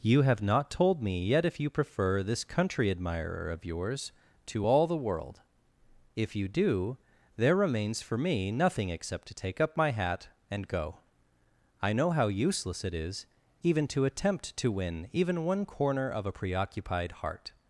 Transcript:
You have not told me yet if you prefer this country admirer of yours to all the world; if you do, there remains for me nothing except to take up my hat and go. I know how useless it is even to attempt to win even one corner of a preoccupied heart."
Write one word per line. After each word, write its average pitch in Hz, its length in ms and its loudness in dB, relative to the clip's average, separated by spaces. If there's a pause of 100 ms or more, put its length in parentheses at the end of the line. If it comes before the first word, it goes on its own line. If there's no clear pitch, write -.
You 123 200 6
have 123 180 4
not 107 300 2
told 180 320 2
me 90 200 0
yet 139 220 4
if 170 140 -2
you 147 100 -2
prefer 98 540 0
this 107 200 -2
country 156 460 0
admirer 85 600 -4
of 82 140 -8
yours 90 460 -6 (360)
to 104 200 -2
all 143 220 6
the 170 80 -2
world; 95 460 -4 (760)
if 110 180 -2
you 98 140 -2
do, 120 480 0 (400)
there 131 200 4
remains 113 440 0
for - 160 -4
me 117 360 0
nothing 120 380 0
except - 380 -6
to - 60 -16
take - 260 -8
up 156 160 2
my 156 140 2
hat 98 380 -2 (240)
and 101 160 -4
go. 78 300 -4 (840)
I 104 120 0
know 156 180 2
how 135 160 4
useless 101 560 -2
it 90 100 -2
is 85 320 -6 (380)
even 156 240 2
to 135 180 0
attempt - 520 -2
to 123 120 0
win 90 420 -4
even 175 320 0
one 196 220 0
corner 135 420 0
of 101 200 -4
a 95 40 -2
preoccupied 92 840 -2
heart." - 400 -8 (180)